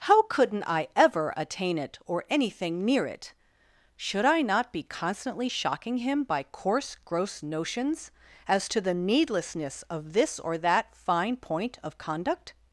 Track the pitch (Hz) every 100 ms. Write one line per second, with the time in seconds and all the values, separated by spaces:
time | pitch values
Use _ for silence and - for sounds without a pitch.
0 | - 427 427 - 226 208 - 160 - -
1 | 311 170 151 - 156 - 185 165 139 -
2 | - 170 - 294 226 - 175 170 208 269
3 | 139 82 - _ _ _ _ _ _ -
4 | - 196 247 330 247 202 247 170 - -
5 | 170 202 262 208 247 - - 143 226 247
6 | 247 285 277 147 139 - 185 240 - -
7 | - 170 190 - 151 156 165 - 269 320
8 | - _ - - - 190 - 233 185 175
9 | 180 254 320 196 - 165 143 - - 165
10 | 156 180 - - - 165 170 185 - -
11 | - 175 202 247 - 160 233 - 160 -
12 | - 156 185 349 - - _